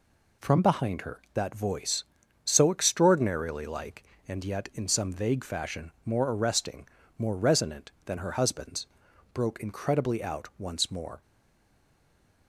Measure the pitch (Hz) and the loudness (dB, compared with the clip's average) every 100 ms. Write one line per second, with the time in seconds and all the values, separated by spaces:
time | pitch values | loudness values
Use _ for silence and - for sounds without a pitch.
0 | _ _ _ _ - 143 185 160 110 85 | _ _ _ _ 4 6 6 4 -2 -4
1 | 76 - _ - 95 104 104 90 - - | -8 -12 _ -4 -4 -2 -2 -2 -4 -6
2 | - _ _ _ - - 151 190 - - | -8 _ _ _ 2 6 6 4 0 6
3 | 175 175 113 85 80 76 76 78 - - | 6 8 4 0 -2 -6 -6 -6 -8 -14
4 | _ _ - 95 98 98 - - 98 - | _ _ -8 -6 -4 -6 -6 -8 -2 0
5 | 98 90 107 131 - 90 78 - 85 _ | -2 -2 0 0 -2 -6 -6 -8 -12 _
6 | - 113 135 107 113 - - - - _ | -2 0 0 0 0 0 -4 -14 -18 _
7 | _ - 113 92 120 156 78 71 - _ | _ -6 -4 2 4 4 0 -8 -16 _
8 | - 90 90 104 127 - 67 - - _ | -8 -6 -4 0 0 0 -10 -12 -12 _
9 | _ _ _ - 117 - 107 - - 147 | _ _ _ -4 -4 -4 -10 -4 0 2
10 | 127 113 98 76 - - 92 82 - 92 | 0 -2 -4 -6 -10 -10 -8 -4 -4 -4
11 | 80 - _ _ _ _ _ _ _ _ | -8 -14 _ _ _ _ _ _ _ _
12 | _ _ _ _ | _ _ _ _